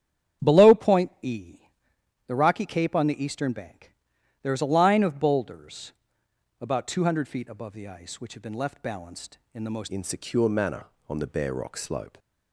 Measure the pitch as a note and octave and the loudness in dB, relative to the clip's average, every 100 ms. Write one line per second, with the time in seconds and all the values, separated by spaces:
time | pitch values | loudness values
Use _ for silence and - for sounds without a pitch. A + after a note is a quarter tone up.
0 | _ _ _ _ C#3 D#3 A3 A3+ - F#3 | _ _ _ _ 4 10 10 8 4 2
1 | F3+ _ B2+ A2+ F2 - _ _ _ _ | 2 _ -8 -8 -12 -20 _ _ _ _
2 | _ _ - B2 D#3 F3 G3+ E3+ E3 E3+ | _ _ -8 2 2 2 -4 -4 -2 0
3 | D3+ C#3 C#3 - C#3 G#2+ F2 _ _ _ | 0 -2 -8 -4 -6 -6 -12 _ _ _
4 | _ _ _ _ C#3 C3 C#3+ D#3+ F#3 G#3+ | _ _ _ _ -6 -4 2 4 4 4
5 | G3 C#3 D3 C#3+ A2+ E2+ D2 - - _ | 0 0 0 0 -2 -16 -20 -18 -20 _
6 | _ _ _ _ _ _ A#2+ B2+ - F#3 | _ _ _ _ _ _ -6 -6 -4 -2
7 | F3 D#3+ C3+ C3 A#2+ G#2+ A2 G#2+ G2+ F#2 | 0 0 -4 -8 -10 -14 -14 -14 -16 -16
8 | F2 - A#2+ A2+ A2+ A2 C#3 - B2 G2+ | -18 -16 -16 -14 -12 -8 -8 -8 -10 -10
9 | F2 F2+ - _ _ A2+ A2 A2 G2+ G2 | -14 -18 -20 _ _ -10 -8 -8 -8 -8
10 | F#2 - - A#2+ A#2 G#2+ F#2+ C#2+ - _ | -8 -10 -2 2 2 2 -2 -6 -16 _
11 | - D2+ C#2+ D#2 C#2 C2 G#1 - - C2 | -8 -6 -4 -4 -4 -4 -8 -12 -8 -8
12 | G1+ _ _ _ _ | -10 _ _ _ _